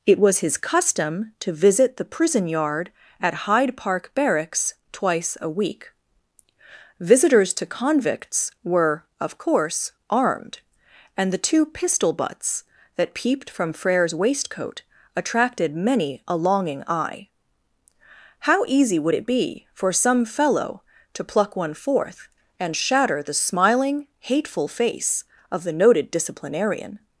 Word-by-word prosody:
It 200 - +7
was 200 -1 +6
his 165 -7 0
custom 220 - 0
to 185 - -4
visit 200 +10 +4
the - - -5
prison 290 - 0
yard 155 +1 -3 0.3
at 175 +1 -2
Hyde 245 +5 +3
Park 190 -8 -4
Barracks 255 - +1 0.2
twice 175 -4 -1
a 160 - -4
week. 205 +7 -4 1.1
Visitors 215 - +6
to 210 - -4
convicts 280 +3 0
were, 165 -3 +1 0.2
of - - -6
course, 335 - 0 0.2
armed, - - -1 0.6
and 190 -1 0
the 190 - -4
two 315 -1 +4
pistol 360 +4 +1
butts - - -3 0.3
that - - -2
peeped 265 +3 -3
from 170 -4 -4
Frere's 175 0 +1
waistcoat 275 - -2 0.3
attracted 230 -10 0
many 170 - -1
a 175 - -2
longing 180 -4 0
eye. 170 +5 -4 1.1
How 320 +9 +4
easy 265 -11 +3
would 160 +2 +1
it - - -3
be 245 0 -2
for 190 -1 -1
some 245 +6 +4
fellow 290 +7 0 0.3
to - - -7
pluck 205 -3 0
one 170 -5 -3
forth 270 - -3 0.3
and 170 -3 -3
shatter 260 - +2
the 145 0 -8
smiling, 245 - +3
hateful 260 - -2
face 235 +6 -1 0.3
of 185 -1 -5
the 170 - -3
noted 195 +9 +5
disciplinarian! 200 +5 -4
200 Hz, 130 wpm, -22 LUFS, 170-255 Hz, 1.1 s, It